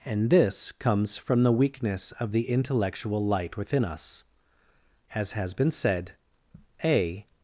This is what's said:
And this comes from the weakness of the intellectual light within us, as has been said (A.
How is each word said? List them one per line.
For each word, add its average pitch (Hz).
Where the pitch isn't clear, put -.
And 110
this 131
comes 104
from 123
the 123
weakness 117
of 110
the 113
intellectual 110
light 98
within 113
us, -
as 104
has 92
been 143
said 90
(A. 101